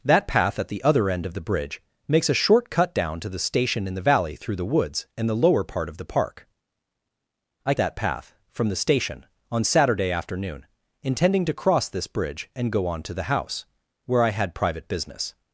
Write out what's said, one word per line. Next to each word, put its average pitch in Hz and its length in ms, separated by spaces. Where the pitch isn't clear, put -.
That 160 240
path 98 300
at 98 120
the 104 140
other 131 260
end 90 160
of 90 100
the 82 120
bridge 76 340
makes 160 220
a 147 40
short 240 360
cut 175 260
down 82 240
to 101 100
the 92 100
station 123 480
in 92 60
the 92 80
valley 92 340
through 104 200
the 90 100
woods 104 400
and 117 140
the 110 60
lower 123 280
part 82 260
of 80 80
the 90 80
park. - 420
I 143 120
that 92 200
path, 80 380
from 113 200
the 95 80
station, 120 500
on 117 140
Saturday 104 480
afternoon, 85 540
intending 170 440
to 156 80
cross 170 340
this 92 180
bridge 76 480
and 120 180
go 98 140
on 82 180
to 90 100
the 85 100
house, - 400
where 123 180
I 113 80
had 98 240
private 82 320
business. - 480